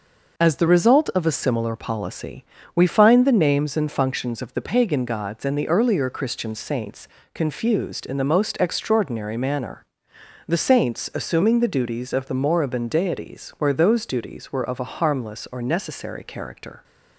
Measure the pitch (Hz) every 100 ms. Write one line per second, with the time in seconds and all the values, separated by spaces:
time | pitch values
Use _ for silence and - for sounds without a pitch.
0 | _ _ _ _ 165 151 165 175 202 277
1 | 311 185 160 143 139 117 113 113 - 110
2 | 95 - 71 135 _ - - - 180 -
3 | 214 247 254 233 147 143 147 156 151 -
4 | 131 127 123 117 123 - - 233 220 143
5 | 123 110 101 113 139 143 147 180 247 185
6 | 131 - 127 - 113 110 - 135 104 -
7 | - - _ - 156 - 226 190 104 -
8 | - 139 135 170 214 - 175 - - 190
9 | 165 113 107 113 131 143 110 - _ _
10 | _ - - - - 165 - 254 131 113
11 | - 143 - 165 208 233 233 147 117 117
12 | 127 135 131 131 143 170 139 123 120 151
13 | 190 143 87 - - - 143 135 180 233
14 | - 127 98 - - 131 - 127 123 -
15 | 160 139 110 107 - 127 120 165 - -
16 | 101 107 - - 69 - - - _ _
17 | _